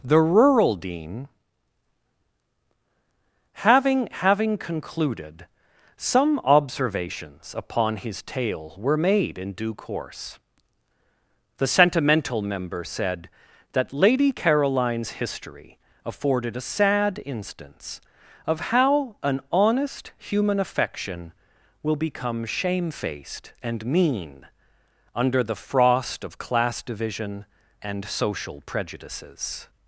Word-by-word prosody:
The 155 +5 +6
rural 215 - +6
dean 90 - -9 2.3
having 260 +2 +5
having 210 +3 +2
concluded, 140 - -5 0.5
some 285 +3 +3
observations 100 - 0
upon 110 -2 -1
his 100 0 -8
tale 105 -11 -5
were 140 +8 +1
made 190 - +2
in 95 +2 -7
due 110 +3 -5
course. - - -9 1.2
The 135 - 0
sentimental 155 - +5
member 95 -4 -5
said 85 +1 -4 0.4
that 130 +1 0
Lady 255 - +5
Caroline's 135 - +1
history - - -8 0.3
afforded 125 -4 -2
a 125 - -6
sad 205 0 +2
instance 100 - -10 0.5
of 160 +1 0
how 260 -1 +3
an 135 -1 -1
honest 230 +9 +1
human 205 -1 0
affection 85 - -4 0.5
will 155 0 0
become 125 -7 -4
shamefaced 165 - -4
and 115 -2 -5
mean 120 - 0 0.7
under 125 +2 +2
the 110 -2 -5
frost 125 +1 +2
of - - -11
class 120 0 -1
division 110 -3 -6 0.4
and 100 -1 -6
social 105 -8 -4
prejudices. - - -7
130 Hz, 95 wpm, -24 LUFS, -, 2.3 s, The